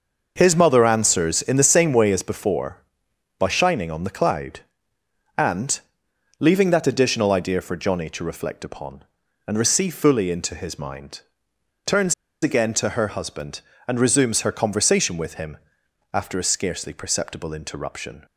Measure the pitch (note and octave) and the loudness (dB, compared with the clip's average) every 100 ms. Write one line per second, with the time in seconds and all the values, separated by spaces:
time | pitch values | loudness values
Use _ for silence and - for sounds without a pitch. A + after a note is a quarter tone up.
0 | _ _ _ - F3+ E3 E3+ B2+ A#2 A2+ | _ _ _ 4 4 6 6 8 6 4
1 | G#2+ - E2 D#2+ - C3 C3+ F3 E3+ A#2+ | 2 2 0 -2 0 2 4 4 4 4
2 | G#2 F#2+ - - G#2 D#2 C2 - _ _ | 4 2 -2 -4 -2 -2 -6 -12 _ _
3 | _ _ _ _ F#2+ - F3+ D3+ E2 D#2 | _ _ _ _ -2 2 0 0 -4 -4
4 | F#2 - E3+ E2+ C#2 - _ _ _ _ | -6 -2 -2 0 -8 -14 _ _ _ _
5 | _ _ _ - C#3+ F2+ C3+ - _ _ | _ _ _ -2 -2 -2 -4 -6 _ _
6 | _ _ _ _ D3+ F#3+ F#3+ E3+ C#3+ B2 | _ _ _ _ 2 4 4 4 2 2
7 | B2+ A#2 G#2 F#2+ F2 F#2 - F2 G2+ F2+ | 2 4 2 2 2 -2 -2 -4 -2 -2
8 | D#2+ - E2 - - - D2 - C#2 C#2 | -4 -6 -8 -6 -8 -8 -12 -12 -14 -14
9 | _ _ _ _ - G#2+ A2+ - F#3+ - | _ _ _ _ -6 0 0 0 -2 2
10 | D3+ B2+ F#2 F2 - - F2 D#2+ C#2+ C#2 | 4 4 0 -4 -6 -8 -10 -8 -10 -12
11 | C#2+ - _ _ _ _ _ _ - G3+ | -16 -20 _ _ _ _ _ _ -2 -2
12 | F#3 - _ _ D3 A#2+ A2 A2 A2 A#2+ | 0 -4 _ _ 0 2 0 -2 -4 -2
13 | G#2 G2 F2 D#2 D2 - _ _ - B2 | -2 -4 -10 -10 -12 -14 _ _ -6 0
14 | B2 C#3 B2+ G#2+ A2 - A2 G2+ - G3+ | 2 4 2 0 -2 -2 -2 0 2 2
15 | - F2 D#2+ - D#2 D2 _ _ _ _ | 0 -4 -8 -8 -12 -14 _ _ _ _
16 | _ G2+ - F#2 F2 - F#2 D#2+ - - | _ -6 -4 -4 -4 -2 -4 -6 -12 -14
17 | - - - F2 E2 D#2 D2 D2 C#2 - | -6 -6 -6 -8 -10 -10 -10 -10 -10 -10
18 | - A#1+ _ | -14 -16 _